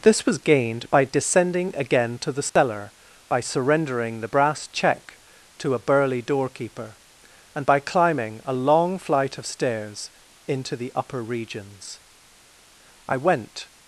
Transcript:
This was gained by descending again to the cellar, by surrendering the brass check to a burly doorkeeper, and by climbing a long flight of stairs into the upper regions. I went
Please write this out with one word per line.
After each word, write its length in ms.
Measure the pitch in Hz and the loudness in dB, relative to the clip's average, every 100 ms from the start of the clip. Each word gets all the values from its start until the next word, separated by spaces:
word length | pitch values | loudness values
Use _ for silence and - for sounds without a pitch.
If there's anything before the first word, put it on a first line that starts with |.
This 240 | 220 214 | 6 4
was 140 | - 170 | 0 0
gained 500 | - 143 117 113 - | 4 4 4 -4 2
by 160 | 147 | 4
descending 680 | 135 143 - 185 180 180 185 165 | 4 0 2 2 2 -2 -4 -6
again 400 | 131 135 117 120 | 0 0 0 -4
to 100 | - | -6
the 100 | 135 | -6
cellar, 500 | - 175 135 104 104 - - - _ | 0 2 2 0 -12 -18 -20 -20 _
by 100 | 131 | -2
surrendering 800 | - 147 131 151 151 123 113 113 | 0 -2 2 2 0 -2 -4 -6
the 60 | 113 | -2
brass 400 | 139 143 151 - | 2 2 0 -8
check 520 | - 180 - - - - - - - | 0 0 0 -6 -20 -20 -20 -20 -8
to 160 | 147 | -4
a 40 | 123 | -2
burly 440 | - 139 139 123 | 2 2 2 -2
doorkeeper, 720 | 113 139 131 - 117 - 110 - _ _ - - - | -2 -2 -2 -8 -12 -12 -16 -18 _ _ -20 -20 -12
and 120 | 151 139 | -4 2
by 120 | 143 | 2
climbing 640 | - 190 170 143 110 110 - | 2 2 2 2 -4 -8 -6
a 60 | |
long 440 | 127 131 156 175 | -2 4 4 2
flight 420 | 185 - 143 135 - | -4 -2 0 0 -6
of 80 | |
stairs 640 | - - 135 110 104 104 - - - - - | -12 -4 -4 -4 -8 -14 -16 -20 -20 -16 -6
into 300 | 135 127 127 | -6 -6 -8
the 160 | 123 | -6
upper 280 | 139 - 131 | -6 -6 -8
regions. 760 | 113 120 110 110 101 101 - - - - _ - _ _ _ _ - - - | -6 -8 -8 -12 -14 -18 -18 -18 -20 -20 _ -20 _ _ _ _ -20 -18 -6
I 100 | 131 | 0
went 520 | 160 156 104 - - _ | 2 0 -4 -16 -18 _